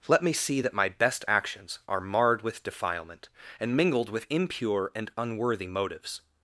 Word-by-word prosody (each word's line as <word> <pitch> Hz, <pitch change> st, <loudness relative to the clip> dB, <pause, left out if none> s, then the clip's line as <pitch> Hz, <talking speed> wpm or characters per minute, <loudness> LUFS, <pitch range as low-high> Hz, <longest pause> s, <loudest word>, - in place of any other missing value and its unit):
Let 165 Hz, +2 st, +6 dB
me 170 Hz, -2 st, +3 dB
see 140 Hz, -2 st, +1 dB
that 130 Hz, 0 st, 0 dB
my 100 Hz, -2 st, +3 dB
best 95 Hz, +1 st, +1 dB
actions -, -, 0 dB
are 100 Hz, -1 st, -1 dB
marred 110 Hz, +4 st, +3 dB
with 115 Hz, 0 st, -6 dB
defilement 85 Hz, -1 st, -5 dB, 0.3 s
and 120 Hz, +4 st, 0 dB
mingled 135 Hz, -, +3 dB
with 115 Hz, +1 st, -5 dB
impure 115 Hz, -, 0 dB
and 110 Hz, -1 st, -6 dB
unworthy 115 Hz, -3 st, -2 dB
motives. 95 Hz, +1 st, -4 dB
115 Hz, 170 wpm, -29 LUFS, 100-125 Hz, 0.3 s, Let